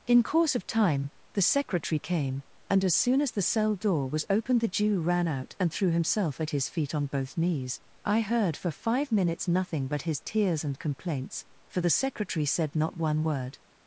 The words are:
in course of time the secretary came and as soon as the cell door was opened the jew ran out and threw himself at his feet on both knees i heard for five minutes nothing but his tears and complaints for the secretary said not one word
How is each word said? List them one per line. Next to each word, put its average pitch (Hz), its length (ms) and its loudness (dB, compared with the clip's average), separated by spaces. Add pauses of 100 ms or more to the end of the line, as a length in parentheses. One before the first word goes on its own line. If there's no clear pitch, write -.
in 240 160 6
course 320 340 2
of 208 100 -2
time 147 460 2 (220)
the 196 80 2
secretary 180 580 0
came 139 420 -2 (280)
and 190 140 4
as 185 120 2
soon 254 240 2
as 294 120 0
the 196 140 -2
cell 214 300 0
door 165 320 0
was 151 220 -4
opened 226 320 2
the 220 140 -2
jew 208 260 2
ran 175 260 2
out 139 320 -4
and 170 160 0
threw 185 160 2
himself 165 500 0
at 156 120 -2
his 143 160 -2
feet - 260 -2
on 147 140 0
both 135 300 -4
knees 156 440 -2 (240)
i 214 140 2
heard 208 360 0
for - 140 -2
five 254 400 -2
minutes 180 380 0
nothing 170 400 0
but 143 140 -2
his 156 200 -4
tears 190 420 0
and 143 140 -2
complaints 143 680 -4 (200)
for - 140 -2
the 170 100 2
secretary 185 560 -2
said 156 300 -2
not 151 200 0
one 156 280 0
word 131 340 -2 (280)